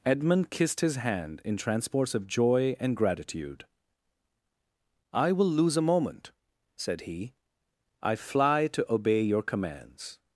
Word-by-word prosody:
Edmund 160 +7 +3
kissed 165 -3 0
his 160 -3 +2
hand 95 -12 -4
in 105 -1 -2
transports 120 +5 -1
of 105 -4 -3
joy 125 +5 +2
and 125 -1 -1
gratitude. 80 -8 -3 1.5
"I 170 - +2
will 190 0 +3
lose 160 0 +3
a - - +4
moment," 170 +2 0 0.4
said - - -5
he; 95 +9 -10 0.7
"I 110 +1 0
fly 145 +6 +2
to 150 - -3
obey 110 -1 +3
your 105 0 +1
commands." 95 -10 -7
120 Hz, 135 wpm, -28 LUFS, 105-150 Hz, 1.5 s, a